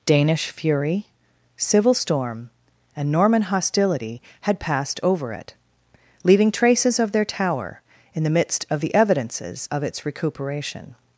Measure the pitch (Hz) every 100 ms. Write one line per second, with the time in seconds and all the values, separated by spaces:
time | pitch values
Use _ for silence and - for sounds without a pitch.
0 | - 147 147 160 - - 160 143 143 190
1 | - _ _ _ _ - - 208 220 247
2 | - 147 123 113 120 _ _ _ _ -
3 | 143 156 208 226 185 190 - - 196 143
4 | 110 117 - - - 208 - 139 143 -
5 | 180 185 123 101 - _ _ _ _ _
6 | _ _ 175 196 214 - 240 240 247 233
7 | 220 214 208 - 190 135 101 - _ _
8 | _ 170 156 160 - - - 151 151 202
9 | 214 156 113 - 87 131 - 147 139 -
10 | 147 - 156 - 139 147 - - - -
11 | _